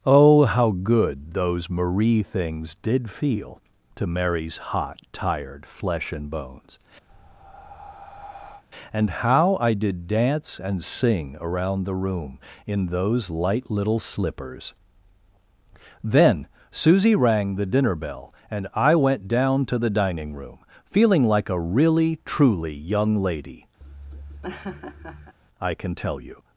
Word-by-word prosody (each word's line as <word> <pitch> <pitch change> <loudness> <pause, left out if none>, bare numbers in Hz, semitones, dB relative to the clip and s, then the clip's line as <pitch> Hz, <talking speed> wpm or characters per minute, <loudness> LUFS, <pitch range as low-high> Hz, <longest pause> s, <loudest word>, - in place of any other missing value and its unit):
Oh, 145 +2 +9
how 120 -1 +3
good 90 -7 0
those 90 -1 -2
Marie 95 +6 +1
things 80 -5 -6
did 115 -1 -1
feel 120 -5 -4 0.3
to - - -4
Mary's 85 -2 -2
hot, - - -5
tired 70 +1 -5
flesh - - -5
and 75 -1 -8
bones, 75 -4 -11 2.1
and 110 -1 0
how 150 - +3
I 115 -1 +2
did 100 -4 -3
dance 125 - -1
and 95 -3 -4
sing 90 - -1
around 95 +3 -3
the 95 0 -4
room 90 -8 -5 0.3
in 100 -3 -2
those 95 +4 -1
light 95 +10 -2
little 105 +2 0
slippers! 65 -10 -6 1.3
Then - - +4 0.2
Susie 195 +7 +5
rang 105 - +2
the 100 +1 -2
dinner 120 0 +2
bell 70 -5 -10 0.2
and 100 -2 -5
I 150 +4 +5
went 135 - +2
down 135 +4 +2
to 125 - -2
the 120 0 0
dining 90 -8 -2
room 70 - -14 0.3
feeling 200 - +4
like 105 -1 +2
a 90 -2 -1
really 160 - +2
truly 90 - +1
young 105 +8 0
lady, 85 -7 -5 1.9
I - - -3
can - - -7
tell - - -5
you. - - -18
100 Hz, 125 wpm, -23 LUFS, 85-120 Hz, 2.1 s, Oh